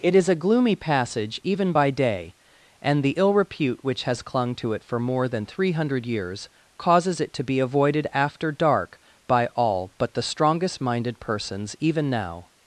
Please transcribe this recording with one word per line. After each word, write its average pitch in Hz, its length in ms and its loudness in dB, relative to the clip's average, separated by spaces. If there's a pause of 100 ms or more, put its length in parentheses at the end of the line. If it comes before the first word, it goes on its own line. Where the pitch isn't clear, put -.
It 180 140 2
is 185 120 6
a 185 80 4
gloomy 214 400 2
passage 120 680 -2
even 190 300 0
by 143 200 4
day, 107 440 -2 (460)
and 143 220 2
the 139 140 2
ill 196 160 4
repute 160 500 0
which 131 200 -2
has 127 180 -2
clung 123 360 -2
to 113 160 -4
it 104 100 -6
for 120 160 -4
more 127 280 0
than 113 200 -4
three 190 240 -2
hundred 139 340 -2
years 98 440 -6 (280)
causes 175 420 4
it - 140 -2
to 143 100 -6
be 131 140 0
avoided 143 560 2
after 143 380 -2
dark 139 480 0 (260)
by 120 300 2
all 98 420 0
but - 160 -2
the 123 80 -2
strongest 160 580 -2
minded 120 400 -2
persons 104 600 -6
even 156 320 0
now. 87 380 -6 (160)